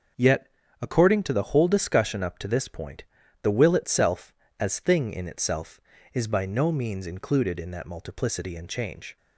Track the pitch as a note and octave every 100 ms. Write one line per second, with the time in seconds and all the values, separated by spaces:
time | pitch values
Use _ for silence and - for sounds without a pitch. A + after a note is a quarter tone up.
0 | _ - B2+ C3+ _ _ _ _ - -
1 | F3+ G#3 F#3 A2 F#2+ C#3+ F3 G3 - B2+
2 | G#2 G2+ F2+ - G2+ A#2+ - - D2+ C#2+
3 | - _ _ _ G#2+ G#2 E3 F3+ - -
4 | G2 F2+ - _ _ _ G2+ - - F3
5 | A#2 F2+ F2+ - - D#2+ E2 - _ -
6 | - B2+ A2 G#2 F#2+ G#2+ D#3+ D#3 A#2 F#2+
7 | F#2 F#2 - C#3+ G2+ E2+ E2+ F2+ D2+ F2
8 | - - A#2+ - F2+ E2 F2 - G#2 -
9 | - - _